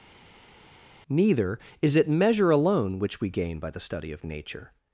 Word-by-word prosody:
Neither 160 - +2 0.2
is 155 0 +3
it 160 - +5
measure 195 +4 +3
alone 150 - +2
which 100 +3 -5
we 105 - -2
gain 85 -4 -5
by 80 +1 -9
the - - -12
study 80 -2 -7
of 75 - -15
nature. 75 -2 -12
110 Hz, 160 wpm, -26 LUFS, -, 0.2 s, it